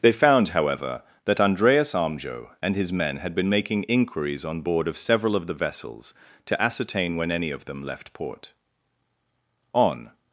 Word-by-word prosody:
They 115 - +8
found, 135 +4 +6
however, - - -1 0.2
that 105 - +2
Andreas 120 +10 +5
Armjo 80 -7 -4
and 100 - 0
his 95 -3 -2
men 85 -6 -1
had 85 +3 -8
been 95 +1 +1
making 105 0 +1
inquiries 75 - 0
on 80 0 -6
board 85 -1 -1
of 80 -2 -4
several 115 -2 +2
of 95 -4 -2
the - - -5
vessels - - -6 0.3
to - - -1
ascertain 85 -3 0
when 85 0 -2
any 85 -2 -2
of 70 - -9
them 70 0 -10
left 70 - -10
port. - - -11 1.2
On - - +2
90 Hz, 170 wpm, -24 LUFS, 80-105 Hz, 1.2 s, They